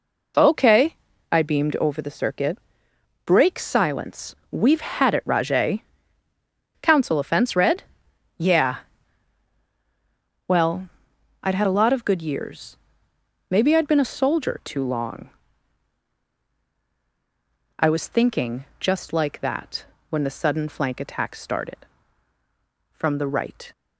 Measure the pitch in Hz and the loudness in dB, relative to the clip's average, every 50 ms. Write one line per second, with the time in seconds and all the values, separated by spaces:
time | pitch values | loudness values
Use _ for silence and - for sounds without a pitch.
0 | _ _ _ _ _ _ _ 147 170 262 320 - - 233 214 226 285 330 - _ | _ _ _ _ _ _ _ 4 6 6 4 4 4 6 6 6 4 2 -2 _
1 | _ _ _ _ _ _ - 165 160 151 151 143 147 151 147 - - 151 147 - | _ _ _ _ _ _ 0 0 2 2 0 0 0 0 0 0 -2 -2 -2 -4
2 | 151 147 - - 131 117 - - 139 147 202 - _ _ _ _ _ _ _ _ | -10 -10 -8 -4 -6 -6 -4 -2 -4 -4 -4 -6 _ _ _ _ _ _ _ _
3 | _ _ _ _ _ - 175 208 294 370 _ - - - - 233 185 151 143 143 | _ _ _ _ _ 2 4 4 4 4 _ -4 -12 -2 0 0 2 2 -2 -4
4 | - - - - - - - _ _ _ - 160 185 262 311 311 - - - - | -6 -10 -12 -14 -16 -16 -18 _ _ _ -4 0 2 2 2 2 -2 -10 -2 0
5 | 277 240 170 135 _ - - 110 120 139 139 127 107 107 190 220 _ _ _ _ | 0 2 0 0 _ 0 -2 -2 0 0 0 0 0 0 -2 -4 _ _ _ _
6 | _ _ _ _ _ _ _ _ _ _ _ _ _ _ _ _ - - 311 285 | _ _ _ _ _ _ _ _ _ _ _ _ _ _ _ _ 2 4 4 4
7 | 247 - 165 151 139 - - 175 240 - - 180 180 214 349 - - _ _ _ | 2 0 -2 -2 0 0 0 0 0 2 2 2 2 2 2 -2 -6 _ _ _
8 | _ _ _ _ _ _ _ _ 165 185 175 160 135 127 127 - - _ _ _ | _ _ _ _ _ _ _ _ 0 2 2 2 2 0 -2 -6 -14 _ _ _
9 | _ _ _ _ _ _ _ _ _ _ _ _ _ _ _ _ _ _ _ _ | _ _ _ _ _ _ _ _ _ _ _ _ _ _ _ _ _ _ _ _
10 | _ _ _ _ _ _ _ _ _ - 185 175 165 165 170 185 190 180 _ _ | _ _ _ _ _ _ _ _ _ 0 2 2 2 2 0 -6 -10 -14 _ _
11 | _ _ _ _ _ _ _ _ - 190 185 190 208 196 185 202 214 240 269 247 | _ _ _ _ _ _ _ _ -4 -2 0 0 0 2 2 2 2 2 2 0
12 | - - 190 170 160 156 139 - - - - - - - - _ _ _ _ _ | 0 -2 -2 -2 -2 -6 -6 -6 -6 -10 -12 -16 -20 -20 -20 _ _ _ _ _
13 | _ _ _ _ _ _ _ _ _ _ 180 196 240 294 311 320 320 - 311 285 | _ _ _ _ _ _ _ _ _ _ 0 2 4 4 4 2 2 2 2 2
14 | 269 - - - 262 269 320 320 254 - - - _ - - 143 135 123 127 117 | 2 0 -2 -2 0 0 0 0 -2 -4 -6 -6 _ -8 -6 -4 -2 -2 -2 -4
15 | 117 113 - - - - _ _ _ _ _ _ _ _ _ _ _ _ _ _ | -4 -6 -8 -12 -16 -18 _ _ _ _ _ _ _ _ _ _ _ _ _ _
16 | _ _ _ _ _ _ _ _ _ _ _ _ _ _ _ _ _ _ _ _ | _ _ _ _ _ _ _ _ _ _ _ _ _ _ _ _ _ _ _ _
17 | _ _ _ _ _ _ _ _ _ _ _ _ _ _ _ - - 160 156 160 | _ _ _ _ _ _ _ _ _ _ _ _ _ _ _ 2 2 2 2 0
18 | - - - 240 240 247 - - 127 117 120 131 139 _ _ _ - - 190 - | -4 -2 0 2 2 2 0 -2 -4 -4 -6 -8 -10 _ _ _ -2 -2 -2 -2
19 | - - - 165 156 147 - - - 131 113 - - _ - - - _ _ _ | -6 -4 -2 -2 -2 -2 -4 -6 -6 -6 -6 -6 -10 _ -14 -14 -14 _ _ _
20 | _ _ 160 151 143 135 - - - 151 147 156 151 151 - - 147 131 123 - | _ _ -4 -2 -2 -2 -4 -2 -2 0 0 0 -4 -6 -4 -4 -4 -4 -4 -8
21 | 139 - - - 117 - - - - - 104 - - - - _ - _ _ _ | -10 -10 -6 -6 -6 -6 -8 -16 -8 -6 -6 -6 -6 -8 -12 _ -20 _ _ _
22 | _ _ _ _ _ _ _ _ _ _ _ _ _ _ _ _ _ _ _ _ | _ _ _ _ _ _ _ _ _ _ _ _ _ _ _ _ _ _ _ _
23 | - 156 143 143 147 139 139 131 - - _ _ - - _ _ _ _ _ | -2 -2 -2 -2 -4 -2 -2 -4 -4 -6 _ _ -20 -20 _ _ _ _ _